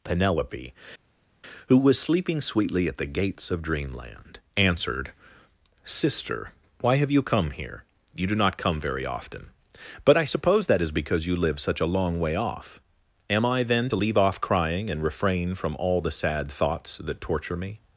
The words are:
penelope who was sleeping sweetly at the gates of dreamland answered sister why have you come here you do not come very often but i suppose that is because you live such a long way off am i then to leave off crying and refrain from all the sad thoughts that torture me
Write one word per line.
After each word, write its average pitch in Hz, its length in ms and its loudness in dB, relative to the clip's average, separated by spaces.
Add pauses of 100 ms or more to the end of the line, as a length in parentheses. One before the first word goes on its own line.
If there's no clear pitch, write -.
penelope 80 680 -2 (920)
who 131 100 6
was 135 220 6
sleeping 165 420 0
sweetly 92 460 2
at 76 100 -4
the 73 80 -4
gates 92 460 -4
of 85 120 -4
dreamland 64 760 -8 (180)
answered 85 540 0 (760)
sister - 680 0 (280)
why 123 160 4
have 143 140 2
you 143 120 6
come 92 280 0
here - 340 -12 (300)
you 90 120 -2
do 104 80 0
not 101 220 2
come 80 240 0
very 67 240 -4
often - 460 -10 (540)
but 147 120 10
i 165 80 2
suppose 180 420 4
that 95 140 4
is 80 100 0
because 82 360 -2
you 87 100 0
live 80 220 0
such - 220 -2
a 80 60 2
long 87 320 0
way 80 160 0
off - 460 -6 (480)
am 107 160 2
i 127 180 0
then 120 280 0
to 110 100 0
leave 104 220 0
off 98 240 4
crying 90 480 0
and 78 120 -4
refrain 90 540 -2
from 78 220 -6
all 90 240 0
the 82 100 -2
sad 76 400 -2
thoughts 76 480 -2
that 73 220 -8
torture 85 360 -4
me 98 220 -10 (180)